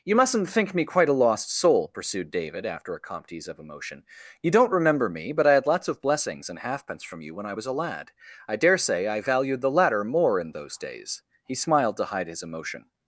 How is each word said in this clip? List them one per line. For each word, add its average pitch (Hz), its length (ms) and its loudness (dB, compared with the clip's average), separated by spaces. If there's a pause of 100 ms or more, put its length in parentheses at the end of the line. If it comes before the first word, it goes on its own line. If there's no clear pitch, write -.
"You 196 120 0
mustn't 233 340 2
think 214 240 -2
me 175 100 0
quite 170 260 2
a 143 40 4
lost 120 400 2
soul," 123 340 4
pursued 90 440 -6
David 82 340 -6
after 85 300 -6
a 76 40 -14
comptes 82 480 -12
of 80 120 -12
emotion. 73 440 -14 (380)
"You 165 80 0
don't 220 220 6
remember 151 380 4
me, 82 220 -6
but 156 140 2
I 147 80 8
had 135 140 4
lots 170 200 0
of 151 140 -6
blessings 104 480 -2
and 87 100 -10
halfpence 120 440 -8
from 87 180 -12
you 78 140 -12
when 101 100 -8
I 101 80 -8
was 107 140 -8
a 131 80 -4
lad. 131 400 -6 (340)
I 107 80 -4
dare 175 220 6
say 98 320 0
I 107 100 -2
valued 135 400 0
the 135 120 2
latter 135 340 4
more 127 340 2
in 82 140 -6
those 73 240 -12
days." 60 460 -10 (220)
He 131 100 -8
smiled 131 420 0
to 101 180 -4
hide 92 140 -4
his 82 120 -12
emotion. 80 440 -10 (220)